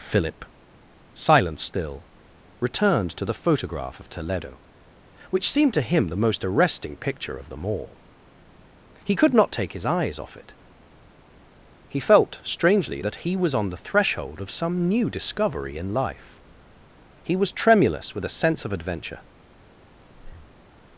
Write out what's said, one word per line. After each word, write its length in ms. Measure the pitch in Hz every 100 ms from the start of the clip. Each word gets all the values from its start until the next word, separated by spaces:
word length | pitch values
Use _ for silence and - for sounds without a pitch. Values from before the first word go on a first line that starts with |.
Philip, 440 | - 104 80 - - - - - - - -
silent 460 | - - 147 87 78
still, 480 | - 101 78 69 - - - - - -
returned 520 | 123 - 208 143 90
to 140 | -
the 100 | 98
photograph 640 | 110 175 151 78 76 65 -
of 100 | -
Toledo, 500 | - 80 92 69 65 - - - - - - -
which 200 | 190 -
seemed 260 | 285 302
to 80 | 160
him 240 | 110 165 92
the 160 | 87
most 200 | 113 101
arresting 540 | 95 107 175 - 135 -
picture 400 | - - - 67
of 120 | 69
them 140 | 67
all. 380 | 92 95 - - - - - - - - - - - -
He 120 | -
could 200 | 196 302
not 180 | 247 185
take 220 | - 120
his 120 | 92 107
eyes 320 | 180 120 73
off 200 | 58 -
it. 180 | - - - - - - - - - - - - - - -
He 120 | 139
felt 400 | - 208 120 -
strangely 580 | - - 170 208 156 69
that 240 | 107 - 170
he 100 | 190
was 180 | 175
on 160 | 127 101
the 80 | 85
threshold 680 | - 202 196 - 69 80
of 100 | 95
some 360 | - 170 180 175
new 220 | 220 180
discovery 680 | 95 - - 208 139 69 73
in 160 | 95
life. 440 | 113 117 69 - - - - - - - - - -
He 120 | - 185
was 160 | 196
tremulous 640 | - - 220 120 73 -
with 120 | 104 -
a 100 | -
sense 300 | 165 160 104
of 80 |
adventure. 480 | 92 82 87 - - - - - - - - - - - - - - - - - - -